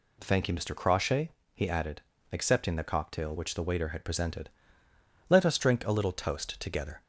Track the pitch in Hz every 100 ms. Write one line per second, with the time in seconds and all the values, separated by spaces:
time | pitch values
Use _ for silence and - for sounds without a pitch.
0 | _ _ - 95 90 85 - 90 92 92
1 | - 135 160 _ _ - 95 85 76 73
2 | _ _ _ 90 - 123 - 80 78 80
3 | 80 - 78 78 80 - 85 90 80 80
4 | - 85 82 82 80 _ _ _ _ _
5 | _ _ _ 185 180 - 131 120 - 107
6 | 98 - - 71 - - - 82 71 -